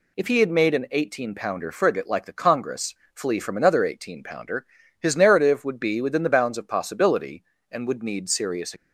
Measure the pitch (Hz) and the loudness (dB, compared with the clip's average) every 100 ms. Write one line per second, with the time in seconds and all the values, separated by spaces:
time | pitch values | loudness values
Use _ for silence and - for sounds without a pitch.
0 | _ - 190 240 208 165 160 147 127 143 | _ -8 0 2 4 4 4 2 -2 -4
1 | 151 - 117 101 110 92 82 - 180 95 | -4 -6 -10 -6 -6 -6 -8 0 0 0
2 | - 98 - - 180 147 67 64 - - | -4 -4 -6 0 2 2 -2 -8 -10 -12
3 | _ - 135 107 - 101 170 156 90 67 | _ -8 -2 -2 -2 2 4 4 0 -4
4 | - 78 - 71 60 117 _ _ _ _ | -14 -14 -14 -16 -10 -10 _ _ _ _
5 | 165 147 202 190 143 139 139 127 113 110 | -2 6 6 8 6 2 -2 -4 -4 -2
6 | 135 156 165 135 120 113 104 101 - 104 | -2 -2 2 2 2 -4 -4 -4 -4 0
7 | 196 113 71 76 _ _ _ 120 123 123 | 2 2 -4 -14 _ _ _ -8 -6 -4
8 | 110 98 95 - 101 90 85 - _ | -4 -6 -4 -4 -2 -4 -8 -14 _